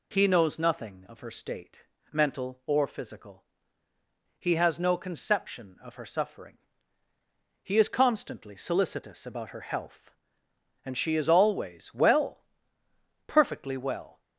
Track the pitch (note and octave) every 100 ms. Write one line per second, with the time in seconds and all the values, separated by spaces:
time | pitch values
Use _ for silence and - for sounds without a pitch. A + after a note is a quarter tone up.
0 | _ G3 G3 F#3 D#3+ - E3 D3+ A2 F#2+
1 | F#2 A#2 A#2 - - G#2 F2 - _ _
2 | _ D3+ D3 C3 B2+ B2+ - D3 C#3 -
3 | A#2+ G#2+ G#2 F#2+ _ _ _ _ _ _
4 | _ _ _ _ F3+ E3 E3+ D#3 F3+ F3+
5 | F#3 E3+ - G#3+ - - G2+ F#2 B2 -
6 | A2+ - C#3+ - F2+ _ _ _ _ _
7 | _ _ _ _ _ _ - G#3 G3+ -
8 | B3+ A3+ - A#2 G#2 G2 - F3 F#3+ C#3
9 | A2 - B2 A2+ A2 A2+ - C3+ E2+ -
10 | - _ _ _ _ _ _ _ C3+ B2+
11 | E3 D#3+ D3 E3+ G#3+ F3 F#2+ F2 - A#2
12 | E3 D4 C4+ - _ _ _ _ _ _
13 | _ _ - - C4+ C#3 C3+ C3+ C3 G#2+
14 | D2+ _ _